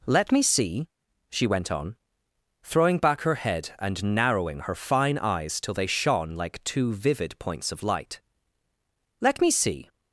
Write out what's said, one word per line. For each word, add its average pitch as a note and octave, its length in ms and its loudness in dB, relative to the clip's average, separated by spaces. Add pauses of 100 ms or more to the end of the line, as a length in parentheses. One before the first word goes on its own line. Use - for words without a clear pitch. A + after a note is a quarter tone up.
Let E3 260 4
me C4+ 100 6
see," A#2+ 460 0 (420)
she - 160 0
went F#2+ 260 0
on, D#2+ 240 -4 (680)
throwing F3 340 4
back D3 240 2
her D#3+ 140 2
head F2+ 440 -2
and G2 360 -2
narrowing F#2+ 460 0
her F2+ 140 -4
fine C#3 420 0
eyes E2+ 440 -4
till G#2 120 -6
they F#2+ 140 -2
shone E2 480 0
like E2+ 280 -6
two B2 300 -2
vivid G#2 460 -2
points - 320 -6
of D#2+ 120 -8
light. F#2+ 380 -4 (1000)
"Let C4+ 200 2
me F4 100 6
see. - 380 -2 (240)